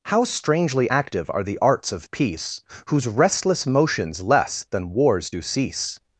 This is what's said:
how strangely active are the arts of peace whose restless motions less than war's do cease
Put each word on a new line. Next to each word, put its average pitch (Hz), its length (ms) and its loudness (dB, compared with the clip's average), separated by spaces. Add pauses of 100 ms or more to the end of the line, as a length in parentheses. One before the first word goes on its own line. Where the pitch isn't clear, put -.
how 220 180 2
strangely 151 640 2
active 120 440 0
are 101 120 -2
the 98 180 -4
arts 123 300 2
of 92 220 -8
peace - 500 -4 (240)
whose 139 220 0
restless 170 580 2
motions 123 540 0
less - 500 0
than 90 240 -4
war's 110 360 2
do 87 140 -6
cease - 580 -4 (200)